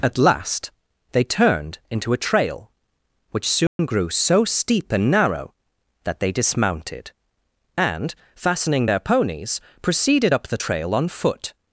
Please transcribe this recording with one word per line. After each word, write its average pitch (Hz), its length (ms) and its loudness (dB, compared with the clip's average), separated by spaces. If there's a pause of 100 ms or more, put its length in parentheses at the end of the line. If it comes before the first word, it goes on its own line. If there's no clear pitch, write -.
At 127 140 0
last - 540 0 (400)
they 123 120 2
turned 95 540 0 (120)
into 113 240 -2
a 123 40 0
trail 104 540 -2 (600)
which - 180 -4
soon - 360 0
grew 101 240 0
so 190 360 2
steep - 460 -2
and 104 200 4
narrow 131 420 0 (500)
that 85 160 -4
they 95 120 0
dismounted, 92 800 -2 (640)
and, 95 360 -2 (220)
fastening 151 520 0
their 104 140 2
ponies, 113 600 -2 (220)
proceeded 226 520 2
up - 140 0
the - 120 -4
trail 87 380 -2
on 143 140 0
foot. - 460 -4 (200)